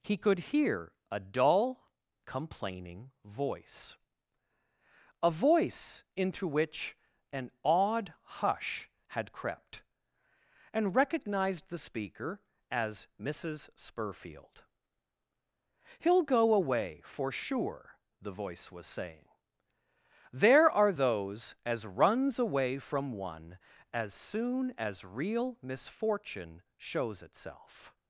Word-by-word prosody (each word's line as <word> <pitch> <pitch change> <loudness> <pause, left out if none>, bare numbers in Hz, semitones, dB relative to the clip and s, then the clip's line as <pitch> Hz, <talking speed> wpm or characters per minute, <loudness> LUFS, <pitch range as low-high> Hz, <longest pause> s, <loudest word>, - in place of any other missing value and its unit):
He 205 -1 0
could 195 0 +4
hear 285 - 0 0.2
a 100 - -2
dull, 180 - +3 0.4
complaining 95 - -8
voice, 125 +7 -6 1.2
a 170 - +7
voice 300 - +3
into 190 0 -1
which 155 +1 -1 0.4
an 130 -3 -6
awed 200 +6 +3
hush - - -2 0.2
had - - -5
crept, - - -8 0.9
and 215 -4 0
recognized 205 - +1
the 170 - -6
speaker 110 - -7 0.3
as 110 -3 -2
Missus 150 +2 -6
Spurfield. - - -10 1.4
"He'll 355 +1 +6
go 230 -6 +6
away, 155 - +1
for - - -4
sure," - - -4 0.2
the 100 0 -7
voice 95 -2 -7
was 90 -1 -13
saying; 80 -4 -8 1.0
"there 265 - +9
are 205 -1 +6
those 115 - 0
as 115 -2 -2
runs 235 - +4
away 135 - +1
from 140 -2 -3
one 90 -3 -9 0.3
as 110 -4 -3
soon 250 +4 -2
as 105 -4 -5
real 220 - -2
misfortune 130 - -5
shows 105 -5 -4
itself." - - -15
150 Hz, 100 wpm, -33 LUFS, -, 1.4 s, there